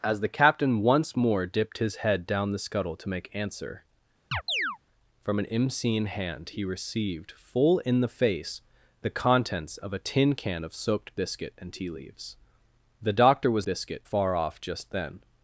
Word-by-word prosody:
As 110 -1 +1
the - - -1
captain 145 -6 +5
once 145 +8 +4
more 110 -7 +3
dipped 110 +4 -2
his 110 -4 -2
head 90 -3 +1
down 100 +1 0
the 100 - -3
scuttle 95 -5 -3
to 95 - -9
make 90 -2 -5
answer, 100 -1 -6 1.4
from 105 0 -1
an 100 - 0
imseen 115 -2 0
hand 90 -5 -6
he 105 - -6
received, 95 -1 -4
full 150 +8 +3
in 125 0 +2
the 125 - +2
face, - - -1 0.4
the - - -3
contents 115 -10 +2
of 100 0 -10
a 95 - -3
tin 140 +6 +3
can 95 -10 -5
of 80 - -10
soaked 105 -2 -2
biscuit - - -4
and 90 - -12
tea 90 -2 -7
leaves. 80 - -12 0.6
The 105 -1 0
doctor 125 +3 +7
was 105 -4 0
biscuit - - -4
far 95 -3 0
off - - -2
just - - -7
then. - - -6
105 Hz, 170 wpm, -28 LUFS, 95-125 Hz, 1.4 s, doctor